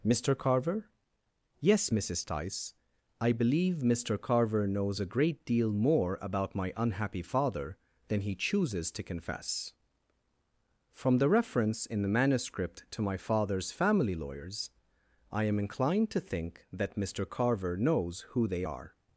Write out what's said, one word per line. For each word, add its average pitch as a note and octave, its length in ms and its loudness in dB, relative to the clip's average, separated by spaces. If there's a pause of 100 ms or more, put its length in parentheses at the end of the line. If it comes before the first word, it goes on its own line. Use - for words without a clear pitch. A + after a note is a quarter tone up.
Mister A#2+ 300 2
Carver?" C#3+ 560 2 (680)
"Yes, G3+ 340 4
Missus F#2+ 320 -2
Tice. - 500 -6 (460)
I A#2+ 140 2
believe D3 500 2
Mister A#2+ 340 2
Carver A2 480 2
knows G2+ 360 0
a F#2+ 100 -4
great D3+ 320 0
deal A#2 300 2
more G#2+ 480 2
about G2 340 -2
my F#2 220 -2
unhappy G#2 440 -2
father F#2+ 560 -2 (300)
than G#2 140 -2
he G2+ 120 -4
chooses G#2 580 -2
to - 120 -10
confess. - 720 -8 (1160)
From B2+ 280 2
the C3+ 100 4
reference C3+ 580 2
in G#2+ 160 -2
the G2+ 60 0
manuscript A#2+ 840 0
to - 100 -6
my G2 160 0
father's G2+ 560 -2
family F3 420 2
lawyers, D2+ 540 -8 (640)
I G#2+ 100 0
am G#2 160 2
inclined D#3 520 0
to G#2 100 0
think E2+ 500 -6
that G2 240 -4
Mister G2+ 300 -2
Carver G2 500 -2
knows G2 460 0 (100)
who A#2 160 0
they F2+ 160 -2
are. D2 320 -8 (240)